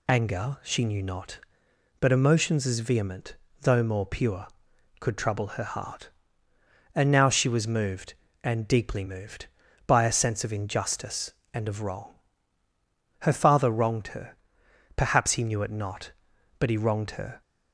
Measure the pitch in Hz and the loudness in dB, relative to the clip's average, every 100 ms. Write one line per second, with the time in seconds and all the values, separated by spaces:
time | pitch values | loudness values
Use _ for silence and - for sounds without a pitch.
0 | - 127 110 92 117 139 - - 113 104 | 2 2 2 -2 -4 -6 -4 -2 0 -2
1 | 95 92 - - - _ _ _ _ _ | -4 -6 -10 -18 -20 _ _ _ _ _
2 | 135 127 135 160 - 156 127 117 117 117 | 4 6 6 4 4 0 0 -2 0 0
3 | 98 92 - - _ _ 139 120 113 104 | 0 -8 -14 -20 _ _ 2 4 2 -2
4 | 95 - 120 92 - _ _ _ _ _ | -2 -2 -2 -2 -12 _ _ _ _ _
5 | - 104 - 107 104 - - 104 95 - | -6 -2 -2 -2 -4 -6 -8 -8 -10 -14
6 | - _ _ _ _ _ _ _ _ - | -20 _ _ _ _ _ _ _ _ 0
7 | 143 139 135 - 131 117 110 113 101 92 | 4 6 6 4 0 0 0 -2 -2 -4
8 | - - _ _ - 113 104 127 107 104 | -12 -20 _ _ -4 -4 2 2 2 -6
9 | 95 95 104 - - _ _ _ - 123 | -6 -10 -14 -16 -18 _ _ _ 2 4
10 | 117 - 123 110 110 107 101 113 98 - | 4 2 0 0 -4 -6 -2 -2 -2 -6
11 | - - - _ _ 117 107 104 104 92 | -6 -8 -10 _ _ -6 -6 -4 -6 -8
12 | - - _ _ _ _ _ _ _ _ | -12 -20 _ _ _ _ _ _ _ _
13 | _ _ - - 156 143 131 110 117 113 | _ _ -2 4 4 6 2 2 0 -2
14 | 101 - - - _ _ _ _ _ - | -8 -12 -14 -20 _ _ _ _ _ -4
15 | - - - - 113 107 104 107 101 - | 2 2 2 -2 -2 -2 -4 -4 -6 -8
16 | - _ _ _ _ _ 123 110 110 107 | -16 _ _ _ _ _ 0 2 2 0
17 | 107 - 101 - _ _ _ | -2 -8 -10 -12 _ _ _